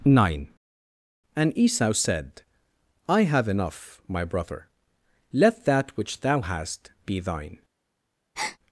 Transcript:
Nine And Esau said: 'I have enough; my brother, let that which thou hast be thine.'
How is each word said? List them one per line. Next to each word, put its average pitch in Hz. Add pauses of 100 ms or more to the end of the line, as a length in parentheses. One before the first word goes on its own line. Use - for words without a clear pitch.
Nine 92 (880)
And 156
Esau 127
said: 80 (640)
'I 208
have 143
enough; 98
my 87
brother, - (640)
let 190
that 135
which -
thou 139
hast 85 (140)
be 98
thine.' 85 (1120)